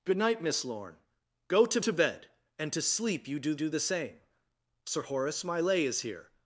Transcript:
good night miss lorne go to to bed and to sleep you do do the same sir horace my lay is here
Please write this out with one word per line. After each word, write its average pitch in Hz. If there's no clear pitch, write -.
good 185
night 226
miss 156
lorne 104
go 220
to 233
to 214
bed 156
and 151
to 165
sleep 208
you 143
do 151
do 151
the 151
same 160
sir -
horace 139
my 170
lay 175
is 117
here 95